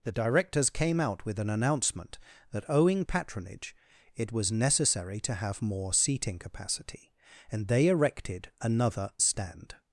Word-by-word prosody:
The - - -6
directors 135 +4 +2
came 165 +2 0
out 100 - -3
with 110 -1 -6
an 105 -1 -3
announcement 125 +5 -1 0.3
that, 105 - -8
owing 175 +6 +4
patronage, 105 - -7 0.4
it 115 -1 -6
was 110 -4 0
necessary 110 - +2
to 125 - -2
have 100 -1 -6
more 95 -3 -5
seating 120 - +2
capacity, - - -8 0.4
and 110 -2 -5
they 125 - +4
erected 145 - 0
another 115 -4 -1
stand. - - 0
115 Hz, 140 wpm, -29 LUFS, 105-145 Hz, 0.4 s, owing